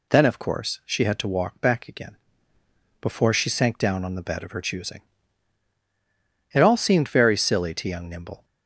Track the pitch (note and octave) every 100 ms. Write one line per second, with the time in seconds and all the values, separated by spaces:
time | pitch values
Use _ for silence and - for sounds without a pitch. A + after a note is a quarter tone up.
0 | _ C3+ C#3+ - - D#2+ - - - -
1 | G#2 G#2 G#2 F#2 F2+ _ B2 A#2 - -
2 | - - _ _ _ _ _ _ _ _
3 | - - A2+ A2+ - - A#2+ A2+ G#2 F#2+
4 | F#2 F#2 F2 E2 F2 F2+ - F#2 E2+ -
5 | _ _ _ _ _ _ _ _ _ _
6 | _ _ _ _ _ C#3+ F3+ A#3+ - F#3
7 | C#3 C3+ A#2 G2+ - G2+ F2 D#2+ G2 F2
8 | F2 E2+ F2 - _ _